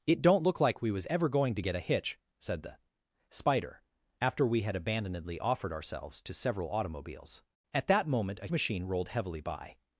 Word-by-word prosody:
"It 165 - +4
don't 180 +2 +8
look 180 +1 +2
like 145 -7 +4
we 115 - +1
was 100 -3 -1
ever 170 -2 +3
going 140 -4 +3
to 105 - -3
get 95 -3 -1
a 90 - -2
hitch," 80 - -1 0.2
said - - -1
the - - -13 0.5
"Spider," - - +1 0.4
after 130 +2 +3
we 115 -1 +2
had 100 -2 -2
abandonedly 90 -4 -3
offered 115 -7 0
ourselves 80 -1 -4
to - - -8
several - - +1
automobiles. 75 -3 -4 0.3
At - - 0
that - - +6
moment 105 -8 -1
a - - -7
machine 110 - +2
rolled 90 -1 -2
heavily 85 -4 -4
by. 75 - -8
105 Hz, 190 wpm, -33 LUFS, 90-135 Hz, 0.5 s, don't